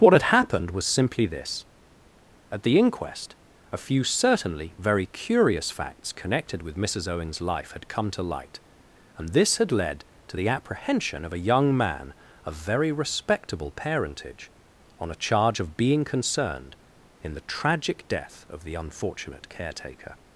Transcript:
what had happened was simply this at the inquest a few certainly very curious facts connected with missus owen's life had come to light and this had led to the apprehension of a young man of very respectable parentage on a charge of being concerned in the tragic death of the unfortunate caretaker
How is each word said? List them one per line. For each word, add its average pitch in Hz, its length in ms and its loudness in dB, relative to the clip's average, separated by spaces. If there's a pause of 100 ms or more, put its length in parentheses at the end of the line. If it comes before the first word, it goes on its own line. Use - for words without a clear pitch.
what 185 120 12
had - 220 6
happened 87 360 2
was 92 160 -4
simply 123 400 2
this - 360 -8 (880)
at 104 120 -6
the 127 160 6
inquest - 560 0 (360)
a 104 60 -6
few 135 260 0
certainly 85 760 0
very 98 260 2
curious 139 680 2
facts - 440 -8
connected 98 480 -4
with 80 160 -8
missus 98 280 -2
owen's 85 360 -4
life 85 300 -4
had - 180 -14
come 107 220 -2
to - 100 -6
light 80 380 -6 (580)
and 82 160 -6
this 185 240 4
had 180 140 2
led 85 340 -2 (220)
to - 100 -8
the 92 120 0
apprehension - 760 -2
of 82 100 -6
a 87 120 -6
young 135 300 4
man 71 380 0 (320)
of 78 80 -6
very 113 400 0
respectable 143 760 -2
parentage - 800 -6 (480)
on 85 120 -6
a - 120 -8
charge 110 360 4
of 82 200 -6
being 139 260 4
concerned 80 720 -4 (460)
in 80 100 -6
the - 160 -10
tragic - 580 -2
death - 440 -6
of 78 140 -14
the 80 100 -8
unfortunate 80 760 -8
caretaker - 680 -12 (200)